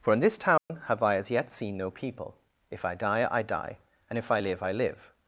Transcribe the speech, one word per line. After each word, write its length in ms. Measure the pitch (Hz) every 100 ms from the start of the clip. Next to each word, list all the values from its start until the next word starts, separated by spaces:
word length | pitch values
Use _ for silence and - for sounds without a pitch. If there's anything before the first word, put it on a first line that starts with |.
For 120 | -
in 60 | 110
this 180 | 185 -
town 440 | - 160 - 165 -
have 160 | 107
I 120 | 104
as 140 | 98 98
yet 220 | 120 -
seen 260 | - 107 98
no 140 | 95
people. 440 | - 131 120 - - _ _ _
If 140 | 95
I 100 | 90
die, 320 | 90 104 110 120
I 140 | 117
die, 340 | 110 82 - - _ _ _
and 80 | 117
if 140 | -
I 80 | 110
live, 260 | 98 92
I 80 | 95
live. 400 | 104 110 - - _